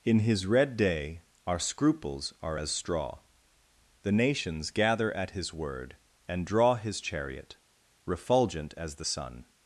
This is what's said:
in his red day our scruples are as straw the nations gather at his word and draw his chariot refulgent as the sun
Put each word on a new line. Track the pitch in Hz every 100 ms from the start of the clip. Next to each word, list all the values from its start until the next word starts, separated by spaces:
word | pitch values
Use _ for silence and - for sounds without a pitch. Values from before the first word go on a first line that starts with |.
in | - 113
his | 110 104 92
red | 120 143
day | 113 98 80 73 85 _ _
our | - 87
scruples | - - 147 156 73 69 71 -
are | 82
as | 78 78
straw | - - 82 65 - _ _ _ _ _ _ _ _
the | 101
nations | 104 127 139 90 80 78
gather | - 110 113 110
at | 95 92
his | 92 82
word | 80 76 65 65 - _ _
and | - 90
draw | 85 107 120
his | 120 107 95
chariot | - 80 69 67 - - _ _ _ _
refulgent | - 87 - 127 117 80 76 -
as | 82
the | 69
sun | 80 - 64 60 60 _